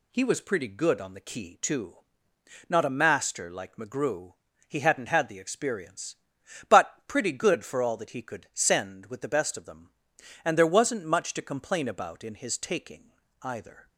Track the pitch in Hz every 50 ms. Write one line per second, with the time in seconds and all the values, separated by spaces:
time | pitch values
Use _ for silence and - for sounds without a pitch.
0 | _ _ _ 247 262 240 175 - - - 202 175 131 104 98 104 156 170 135 101
1 | 98 92 92 95 _ - - 120 95 - - _ - - 156 131 101 85 - -
2 | _ _ _ _ _ _ _ _ _ _ - - - _ 175 170 147 139 131 139
3 | 156 160 151 131 - - - - 90 87 87 92 95 - _ - 113 104 123 135
4 | 147 135 101 87 92 90 _ _ _ _ _ _ _ _ - 151 123 160 147 -
5 | 120 107 156 165 135 104 101 92 92 - - _ 151 139 120 101 85 80 - -
6 | - - - _ _ _ _ _ _ - - - - _ 226 190 - - - _
7 | _ - - 285 208 185 135 123 - 208 170 113 - - - 127 123 120 113 104
8 | 110 - - 127 - - 107 95 - _ _ - - - 185 147 107 98 95 95
9 | 95 104 123 123 - 117 - 147 147 - - 110 85 87 78 80 82 _ _ _
10 | _ _ _ - - - - - - 165 160 160 165 160 170 214 240 - 226 214
11 | 165 160 160 170 151 - - 160 - - 143 135 - - 196 175 143 117 98 -
12 | 95 82 85 - - 113 107 - - 117 - - - - 180 151 _ - 78 -
13 | - _ _ _ _ _ _ _ - 131 123 110 - - - - - _ _